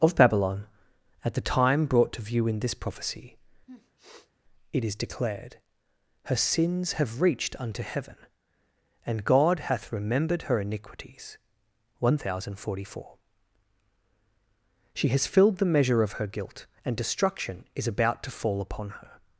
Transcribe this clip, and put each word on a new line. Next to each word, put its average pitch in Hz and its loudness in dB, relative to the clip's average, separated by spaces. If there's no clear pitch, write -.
Of 165 4
Babylon, 101 6
at 117 -2
the 113 -2
time 135 4
brought 120 6
to 113 -10
view 113 0
in 110 0
this 113 -2
prophecy, - -8
it 131 0
is 104 -4
declared, - -6
"Her 135 0
sins 175 0
have 120 -2
reached 165 0
unto 117 -6
heaven, - -8
and 110 -2
God 147 4
hath - -4
remembered 135 -2
her 113 2
iniquities."(one - -6
thousand 95 -4
forty 98 -6
four) - -14
She - 0
has 131 0
filled 196 4
the 185 2
measure 127 4
of 104 0
her 107 -6
guilt, - -10
and 117 -2
destruction - -4
is 117 -4
about 117 0
to - -8
fall 101 -2
upon 104 -6
her. - -18